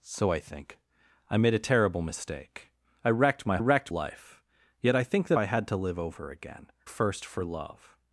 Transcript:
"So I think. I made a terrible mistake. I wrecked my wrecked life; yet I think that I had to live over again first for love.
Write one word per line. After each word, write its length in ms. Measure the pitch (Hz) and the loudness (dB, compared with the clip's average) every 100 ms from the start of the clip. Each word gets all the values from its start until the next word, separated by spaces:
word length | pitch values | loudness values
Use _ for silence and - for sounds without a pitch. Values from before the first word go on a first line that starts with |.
"So 300 | - - 101 | -14 0 0
I 80 | 80 | 0
think. 400 | - 73 - - _ _ _ _ _ | -4 -14 -14 -20 _ _ _ _ _
I 80 | 104 | 4
made 160 | 117 | 4
a 160 | 110 - | 4 2
terrible 340 | 123 104 87 | 4 4 0
mistake. 720 | 80 - - 71 - - - _ _ _ | -6 -8 -10 -10 -12 -20 -20 _ _ _
I 60 | 117 | 0
wrecked 360 | 117 139 - | 4 2 2
my 120 | - 95 | -2 0
wrecked 360 | 117 139 - | 4 2 0
life; 520 | 85 73 - - - _ _ _ _ | -6 -6 -8 -20 -20 _ _ _ _
yet 140 | 120 | 2
I 80 | 127 | 2
think 240 | 123 202 175 | 2 -2 2
that 120 | 151 | 2
I 80 | |
had 240 | 101 117 104 | 2 0 0
to 80 | 98 | -2
live 240 | 92 87 | -2 -4
over 320 | 82 - 71 | -6 -8 -14
again 360 | 71 73 - - _ - | -14 -16 -18 -20 _ -20
first 380 | - 107 - - | -2 -2 -2 -8
for 180 | - | -6
love. 520 | 87 82 76 - - _ _ | -4 -6 -8 -14 -20 _ _